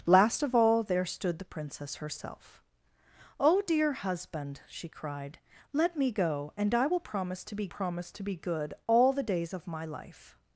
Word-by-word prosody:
Last 190 - +7
of 275 -4 0
all, 225 -1 +6
there 180 -3 +1
stood 175 -1 -2
the 190 - -10
princess 145 -4 -8
herself." 150 -1 -10 0.8
Oh, 325 +8 +6
dear 310 -6 +2
husband!' 170 - -5
she 170 - -9
cried," 145 -1 -8 0.4
let 335 +4 +2
me 270 -4 +2
go, 155 -8 -1
and 205 +2 +1
I 240 +3 +4
will 355 +4 +1
promise 185 - -4
to 210 - -9
be 205 -1 -3
promise 175 -1 -5
to 200 - -10
be 195 -1 -3
good 160 -3 -4
all 245 +4 +7
the 275 0 -1
days 175 -6 -2
of 185 -2 -7
my 160 -1 -5
life." 150 - -12
185 Hz, 180 wpm, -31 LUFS, 160-235 Hz, 0.8 s, Last